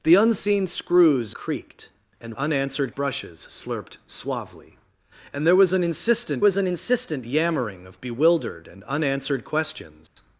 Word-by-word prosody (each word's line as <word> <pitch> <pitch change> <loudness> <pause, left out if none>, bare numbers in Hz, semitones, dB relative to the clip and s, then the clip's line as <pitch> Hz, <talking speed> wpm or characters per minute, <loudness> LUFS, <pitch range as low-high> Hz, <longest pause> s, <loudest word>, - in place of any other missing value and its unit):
The 165 - +7
unseen 205 -1 +4
screws 165 - +3
creaked, - - -8 0.3
and 115 -1 -11
unanswered 135 -1 -2
brushes 135 -11 -4
slurped - - -4
suavely. - - -6 0.5
And 145 +3 -3
there 180 - +6
was 190 -2 +5
an 185 -1 +1
insistent 225 +7 +2
was 205 -2 +4
an 195 - 0
insistent 180 - -1
yammering 125 - -2
of 95 - -20
bewildered 125 - 0
and 95 +3 -18
unanswered 140 -2 -2
questions. 150 - -5
150 Hz, 135 wpm, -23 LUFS, 125-180 Hz, 0.5 s, The